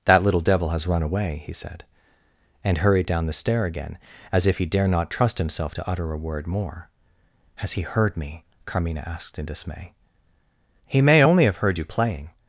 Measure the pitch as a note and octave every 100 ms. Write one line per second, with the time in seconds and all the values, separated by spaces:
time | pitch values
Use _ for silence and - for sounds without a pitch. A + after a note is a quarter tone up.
0 | - F#2 G2 F2+ E2 F#2 E2 E2 E2+ E2+
1 | D#2 F#2+ F#2+ D2+ - - - D#2+ - _
2 | _ _ _ _ _ _ G2+ E2+ G2+ F#2+
3 | F2 E2+ D#2+ - - A#2 F#2 E2 D2 D#2
4 | - - - F#2+ F#2 F2 E2+ G2 G2 F2
5 | E2+ - A#2+ - D#2+ - D2+ - - F2
6 | E2 D#2 D#2+ D2+ D#2 G2 F2+ - - _
7 | _ _ _ _ _ - G2 - E2 A2+
8 | G#2+ - D2 D#2+ _ _ - F#2 E2+ D#2
9 | E2 E2 - - D2+ D#2 - D#2 F2 _
10 | _ _ _ _ _ _ _ _ _ C3+
11 | C#3 D#3 C#3+ F3+ A#2+ F#2+ G2+ F2+ D#2+ -
12 | A#2 D#2 D2+ _